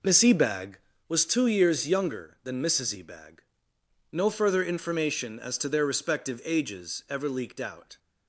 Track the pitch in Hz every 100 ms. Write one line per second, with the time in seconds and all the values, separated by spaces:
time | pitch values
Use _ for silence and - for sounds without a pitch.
0 | 185 180 240 180 123 95 101 98 _ _
1 | _ 160 - 240 247 208 175 147 135 190
2 | 185 104 82 _ 131 127 160 160 123 101
3 | 82 82 78 82 _ _ _ _ _ _
4 | _ 160 208 202 208 185 175 175 - 165
5 | 156 - 117 113 117 - 143 151 147 131
6 | - 147 - 120 160 165 120 95 85 -
7 | _ 139 143 131 120 - 113 82 - -
8 | _ _